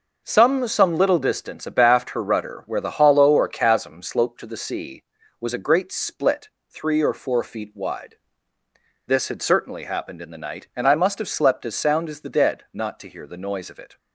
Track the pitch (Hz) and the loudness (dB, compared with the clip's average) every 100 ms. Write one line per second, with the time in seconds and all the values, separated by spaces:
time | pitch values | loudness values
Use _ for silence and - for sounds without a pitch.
0 | _ _ - - 247 269 240 - 185 160 | _ _ 0 4 4 4 -2 2 2 4
1 | 190 175 127 107 - 82 107 - 120 123 | 2 4 2 -2 -8 -10 -4 2 4 4
2 | - 123 98 101 76 57 - 107 98 - | 2 -6 0 0 0 -12 -6 -4 -4 4
3 | 151 143 143 147 95 - 117 113 - 80 | 6 8 6 4 2 0 2 2 0 -14
4 | - 120 120 - 113 113 - 117 76 67 | -6 0 0 -2 -14 -12 -8 -6 -8 -14
5 | _ _ _ _ 120 120 - 170 185 - | _ _ _ _ -6 -6 2 0 0 -8
6 | - _ 135 - - _ _ - 156 156 | -8 _ -2 -2 -8 _ _ -8 -2 0
7 | 147 113 - 123 - 110 104 104 92 60 | 0 -2 -2 -2 -2 -10 -12 -8 -6 -6
8 | - _ _ _ _ _ _ _ _ _ | -12 _ _ _ _ _ _ _ _ _
9 | - 131 - 104 - 190 - 90 78 92 | -2 -2 -2 -8 0 0 0 -12 -6 -6
10 | - 87 82 80 76 85 - - 127 151 | -6 -14 -14 -12 -10 -12 -12 -2 0 2
11 | 185 - 208 - 147 127 120 - 151 156 | 0 -2 -8 2 2 2 -6 -4 -2 -2
12 | 165 147 135 151 123 69 _ 101 110 - | -4 -10 -4 0 0 0 _ -8 -8 -8
13 | 98 85 71 87 98 98 90 76 - - | -18 -16 -14 -10 -6 -6 -8 -16 -20 -20
14 | _ | _